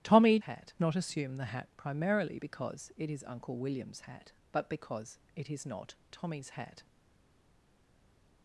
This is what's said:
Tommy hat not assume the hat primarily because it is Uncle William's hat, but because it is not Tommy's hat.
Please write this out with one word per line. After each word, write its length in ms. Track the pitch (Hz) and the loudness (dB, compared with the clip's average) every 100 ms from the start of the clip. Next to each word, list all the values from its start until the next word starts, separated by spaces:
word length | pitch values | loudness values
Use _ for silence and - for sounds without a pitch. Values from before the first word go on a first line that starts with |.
Tommy 360 | - 220 226 220 | 10 10 10 6
hat 320 | 185 120 - - | 2 -10 -12 0
not 160 | 165 175 | 2 2
assume 400 | - 156 135 135 | -2 -2 -4 -4
the 100 | 117 | -4
hat 220 | 127 - - | -6 -8 -10
primarily 600 | 143 143 175 208 175 - | -6 -2 2 2 0 -4
because 540 | 147 - 123 - - - | -8 -6 -6 -6 -14 -6
it 120 | 156 | -6
is 160 | 143 - | -4 -8
Uncle 280 | 123 - 123 | -10 -6 -4
William's 460 | 135 131 104 - | -2 -4 -6 -12
hat, 300 | - 127 - - _ | -14 -16 -16 -20 _
but 160 | - - | -2 -2
because 520 | 156 - 113 110 - _ - | -8 -6 -8 -8 -18 _ -12
it 120 | 143 | -8
is 160 | 143 | -8
not 300 | 143 98 104 - _ | -6 -8 -10 -18 _
Tommy's 400 | - 175 151 131 | -10 -8 -6 -10
hat. 320 | - - - - _ _ _ _ _ _ _ _ _ _ _ _ _ _ _ | -10 -12 -14 -20 _ _ _ _ _ _ _ _ _ _ _ _ _ _ _